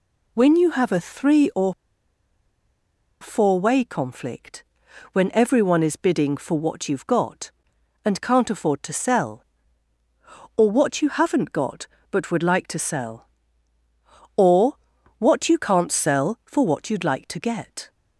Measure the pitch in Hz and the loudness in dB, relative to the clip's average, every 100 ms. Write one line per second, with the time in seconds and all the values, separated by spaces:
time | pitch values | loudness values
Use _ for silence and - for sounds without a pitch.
0 | _ _ _ - 269 330 349 269 247 180 | _ _ _ 2 4 6 2 2 0 -2
1 | - - 277 302 285 - 190 180 _ _ | -4 -4 2 4 2 0 -2 -4 _ _
2 | _ _ _ _ _ _ _ _ _ _ | _ _ _ _ _ _ _ _ _ _
3 | _ _ - - 202 185 202 269 240 - | _ _ -8 0 2 2 0 0 -2 -6
4 | 127 - 127 117 - - _ _ _ - | -8 -8 -12 -12 -18 -20 _ _ _ -20
5 | - 196 185 220 240 254 190 170 160 - | -6 -2 0 2 2 2 2 2 0 0
6 | 185 165 143 143 - 160 160 - - 135 | -2 0 0 -2 -4 -4 -4 -6 -6 -6
7 | - 240 120 - - _ _ _ _ _ | -2 -2 -2 -8 -20 _ _ _ _ _
8 | 214 190 - 254 233 202 160 139 - - | -4 -4 2 0 2 -2 -2 -4 -6 -8
9 | - 247 123 107 _ _ _ _ _ _ | -2 0 -2 -10 _ _ _ _ _ _
10 | _ _ _ - - - 214 220 285 - | _ _ _ -20 -8 2 2 4 0 0
11 | 294 - 330 285 180 160 135 - - _ | -4 0 0 0 -2 -4 -6 -8 -20 _
12 | _ 196 - 170 175 185 - 165 - 151 | _ -4 -2 -2 0 0 -2 -10 -6 -6
13 | 117 113 _ _ _ _ _ _ _ _ | -6 -10 _ _ _ _ _ _ _ _
14 | _ _ _ - 180 180 240 - _ _ | _ _ _ 2 4 6 2 -2 _ _
15 | _ _ 226 302 - 330 - 185 170 - | _ _ 2 2 2 0 2 0 0 -2
16 | 156 139 147 233 _ - 226 143 - 208 | 0 0 -2 -6 _ -2 0 -2 -4 -4
17 | 170 131 - - 233 220 - - - _ | -2 -4 -6 -8 -6 -8 -10 -18 -20 _
18 | _ | _